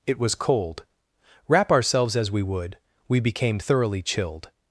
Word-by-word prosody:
It 135 Hz, -2 st, -1 dB
was 115 Hz, -3 st, +1 dB
cold. 100 Hz, -, -2 dB, 0.6 s
Wrap -, -, +4 dB
ourselves 125 Hz, 0 st, +3 dB
as 110 Hz, -4 st, -1 dB
we 105 Hz, -1 st, -1 dB
would, 95 Hz, -1 st, -6 dB, 0.3 s
we 125 Hz, 0 st, +2 dB
became 120 Hz, -2 st, -1 dB
thoroughly 100 Hz, -2 st, 0 dB
chilled. 85 Hz, -5 st, -4 dB
110 Hz, 155 wpm, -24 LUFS, 95-125 Hz, 0.6 s, Wrap